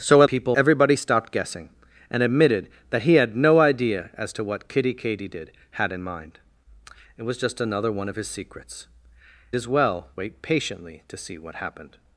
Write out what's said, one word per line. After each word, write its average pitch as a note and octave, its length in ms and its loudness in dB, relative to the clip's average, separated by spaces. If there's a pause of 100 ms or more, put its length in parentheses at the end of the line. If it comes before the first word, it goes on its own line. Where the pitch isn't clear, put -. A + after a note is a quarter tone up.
So C#3+ 220 8
at C#3+ 60 6
people B2+ 320 0
everybody C#3 400 4
stopped A#2+ 340 -2
guessing F2 380 -8 (420)
and B2 100 -4
admitted B2 480 2 (220)
that A#2 120 -2
he D#3+ 120 4
had A#2 220 4
no D#3 240 6
idea A#2+ 580 0
as G#2+ 140 -8
to - 100 -8
what G2+ 240 -8
Kiddie B2+ 280 -2
Katydid G2 560 -8 (220)
had G2 200 -2
in F#2 100 -8
mind. E2 380 -12 (760)
It A2+ 60 -14
was A#2 160 -6
just B2 220 -4
another A2 320 -2
one G2 160 -6
of F#2 80 -10
his G#2+ 120 -8
secrets. - 600 -14 (680)
As A#2 100 -4
well A#2+ 420 0 (100)
wait G2 240 -10
patiently F2 680 -6
to - 80 -16
see F2+ 220 -14
what D#2+ 180 -16
happened. D#2+ 420 -14 (180)